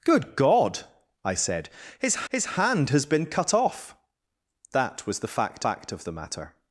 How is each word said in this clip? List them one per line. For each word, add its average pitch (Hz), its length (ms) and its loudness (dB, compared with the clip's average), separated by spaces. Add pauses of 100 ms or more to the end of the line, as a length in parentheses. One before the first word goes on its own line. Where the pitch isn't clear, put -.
"Good 285 320 2
God!" 135 520 2 (360)
I 95 120 0
said. 85 340 -2 (300)
"His - 300 -2
his - 260 -4
hand 185 360 2
has 143 140 4
been 156 220 0
cut - 260 0
off!" - 440 0 (760)
That - 340 -2
was 101 140 -4
the - 160 -8
fact - 300 -4
fact - 300 -4
of 95 120 -10
the 87 80 -6
matter. 78 440 -10 (160)